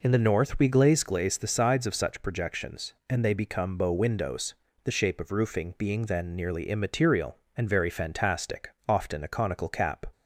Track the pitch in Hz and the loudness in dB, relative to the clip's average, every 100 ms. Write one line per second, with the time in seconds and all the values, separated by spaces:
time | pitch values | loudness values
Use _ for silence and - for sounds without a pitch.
0 | 127 123 113 104 135 - 135 131 143 160 | 4 4 6 4 2 2 4 6 6 4
1 | - 92 92 - 107 - 117 135 117 - | 2 -2 0 -2 -4 2 2 2 -2 -2
2 | - - - 87 82 - - - - _ | -4 -4 -6 -4 -6 -6 -10 -10 -12 _
3 | - 127 113 101 107 - 92 90 92 87 | -4 0 2 0 -2 -4 -4 0 0 2
4 | 117 104 69 64 - - _ _ - - | 0 0 -4 -4 -8 -10 _ _ -4 0
5 | 98 - 82 101 110 - 82 - 101 104 | 0 -2 -4 -2 0 -2 -6 -6 -4 -2
6 | 107 87 87 87 87 85 - 104 101 - | -2 -2 -4 -4 -4 -4 -4 -2 -2 2
7 | 160 104 69 - _ - 113 98 85 - | 4 4 -2 -10 _ -4 0 2 2 -2
8 | 80 - 101 87 - - - _ - 104 | -6 0 0 0 -6 -10 -12 _ 0 0
9 | - 78 76 - 107 87 - - 85 - | 0 -8 -6 -2 -2 -2 -6 -2 -2 -2
10 | - _ | -12 _